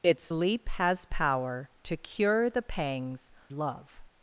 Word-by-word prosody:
Its 165 -1 +4
leap 180 +8 +1
has 180 0 +2
power 130 -3 0
To 165 - -3
cure 215 +6 +3
the 245 0 -1
pangs 130 -8 -4 0.2
Love. 145 -3 -6
165 Hz, 130 wpm, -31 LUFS, 135-185 Hz, 0.2 s, Its